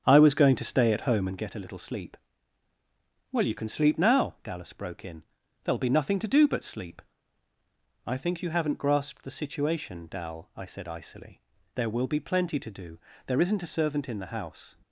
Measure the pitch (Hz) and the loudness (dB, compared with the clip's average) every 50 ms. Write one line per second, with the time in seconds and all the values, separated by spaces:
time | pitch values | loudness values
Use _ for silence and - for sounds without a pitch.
0 | _ - 139 151 151 151 139 - 143 139 131 - - - - 135 120 113 107 107 | _ 8 10 10 10 8 8 6 6 6 6 4 0 0 2 4 4 4 2 2
1 | - 135 117 104 95 95 92 92 107 98 - 110 92 90 101 90 - - 127 104 | 0 0 2 2 2 -2 -2 -4 -8 -8 -6 -10 -10 -10 -10 -12 -8 -8 -8 -8
2 | 90 - - _ _ _ _ _ _ _ _ _ _ _ _ _ _ _ _ _ | -8 -10 -14 _ _ _ _ _ _ _ _ _ _ _ _ _ _ _ _ _
3 | _ _ _ _ _ _ - 254 202 123 - - 113 110 - - 156 151 - - | _ _ _ _ _ _ -2 0 0 0 0 -2 -6 -6 -2 2 2 2 4 4
4 | 180 214 262 277 127 101 - _ _ 110 92 87 87 - - - 98 92 87 - | 4 4 4 4 2 -2 -6 _ _ -8 -8 -8 -10 -14 -10 -8 -8 -8 -8 -8
5 | - 95 85 80 - _ _ _ _ _ _ _ _ - 139 107 135 120 131 156 | -10 -12 -12 -12 -16 _ _ _ _ _ _ _ _ -4 -2 0 0 2 2 2
6 | 135 - 196 185 220 202 240 294 302 285 - 104 - - - 110 92 85 - - | 2 2 -2 -2 0 2 4 4 6 4 4 -2 -4 -8 -10 -8 -10 -10 -12 -16
7 | _ _ _ _ _ _ _ _ _ _ _ _ _ _ _ _ _ _ _ _ | _ _ _ _ _ _ _ _ _ _ _ _ _ _ _ _ _ _ _ _
8 | _ 113 123 131 - 175 180 - - 165 156 170 160 151 143 - - 143 147 143 | _ -6 -6 -2 -2 -4 -2 -2 -4 -2 -2 0 0 0 -2 0 0 2 2 2
9 | 139 - - _ - 131 - - 156 131 - - 143 151 170 156 - - 90 85 | 0 -4 -12 _ -12 -12 -8 -8 -8 -6 -4 -2 -2 -2 -2 -4 -6 -10 -10 -12
10 | 85 85 - 92 85 82 82 82 80 _ _ - 95 - - 101 90 85 82 85 | -10 -8 -8 -6 -6 -6 -8 -10 -14 _ _ -12 -12 -10 -10 -10 -8 -8 -10 -10
11 | 80 - - - - - - _ _ _ _ _ _ _ _ - 117 113 107 117 | -10 -14 -14 -14 -16 -16 -18 _ _ _ _ _ _ _ _ -4 -2 -2 0 -2
12 | 127 123 151 147 - - 185 180 180 165 - 135 - 113 95 - 90 85 82 - | -2 0 -2 -4 -2 0 0 0 0 0 -4 -6 -6 -6 -10 -10 -12 -12 -12 -16
13 | _ - - - _ - 127 135 175 180 214 185 180 175 - 165 156 151 143 156 | _ -20 -20 -20 _ -2 2 2 2 2 0 -2 -2 -4 -2 0 0 0 0 -2
14 | 131 - 117 101 95 - 117 110 92 82 - - - - - _ _ _ | -4 -4 -6 -6 -6 -6 -6 -6 -6 -6 -10 -14 -20 -20 -20 _ _ _